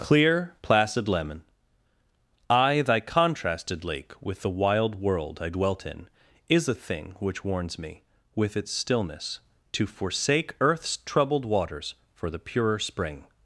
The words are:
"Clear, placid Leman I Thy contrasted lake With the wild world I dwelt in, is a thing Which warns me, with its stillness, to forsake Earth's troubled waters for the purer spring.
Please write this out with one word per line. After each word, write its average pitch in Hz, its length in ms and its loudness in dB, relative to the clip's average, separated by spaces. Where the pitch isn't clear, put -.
"Clear, 160 600 4
placid 107 440 4
Leman 80 360 -2
I 135 320 4
Thy 123 180 4
contrasted 95 840 0
lake 73 340 -6
With - 220 -6
the 104 80 -2
wild 101 460 2
world 90 440 0
I 85 100 -4
dwelt 95 360 0
in, 78 240 -10
is 165 180 4
a 127 60 0
thing 85 460 -6
Which 95 260 -4
warns 90 320 -2
me, 80 240 -12
with 107 220 0
its 101 140 -4
stillness, 95 680 -2
to 110 120 2
forsake 139 760 -2
Earth's 160 380 0
troubled 139 480 0
waters 85 480 -2
for 85 160 -4
the 82 80 -8
purer 110 400 0
spring. 78 480 -6